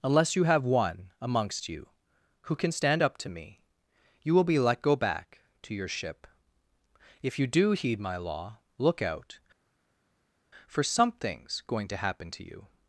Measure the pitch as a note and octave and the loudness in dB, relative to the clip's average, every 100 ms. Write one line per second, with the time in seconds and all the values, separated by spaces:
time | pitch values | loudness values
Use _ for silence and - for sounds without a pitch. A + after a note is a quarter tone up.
0 | C3+ D3 E3 F#3 E3+ D#3 B2+ B2+ F#2+ F2+ | 4 4 4 2 4 2 4 2 2 -4
1 | F#2 _ A#2+ A#2+ G#2 - - D2+ - _ | -18 _ -2 -2 -2 -6 -10 -12 -12 _
2 | _ _ _ _ - D#3 E3+ - C#3+ D#3+ | _ _ _ _ -8 -2 -2 0 0 2
3 | D3 - - E2+ D#2 - _ _ _ _ | 2 0 -12 -12 -14 -20 _ _ _ _
4 | _ _ D3+ F3 E3+ D#3 A#2+ A#2+ C#3+ C#3+ | _ _ 2 4 4 4 4 2 2 2
5 | G#2 D#2+ - - _ _ - G#2 F#2+ - | 2 -2 -8 -20 _ _ -10 -6 -6 -6
6 | F2 D2 - _ _ _ _ _ _ _ | -8 -10 -20 _ _ _ _ _ _ _
7 | - _ C3 - C3 D#3+ G3+ G3+ C3 G#2+ | -20 _ -6 -2 2 4 4 2 -2 -2
8 | G2 F2+ F2 D#2 F#2 A2 _ - C#3+ E3+ | -4 -4 -6 -6 -8 -14 _ 0 0 2
9 | F#2 D#2 - - _ _ _ _ _ _ | -4 -4 -12 -20 _ _ _ _ _ _
10 | _ _ _ _ _ - - - C#3 - | _ _ _ _ _ -20 -6 -2 0 4
11 | A#3+ - G#2+ C#2+ - - - A2+ G2+ G2+ | 2 2 -6 -6 -10 -12 -4 -4 -4 -4
12 | G2 - E2+ - - E2+ G2 _ | -4 -4 -12 -14 -14 -16 -20 _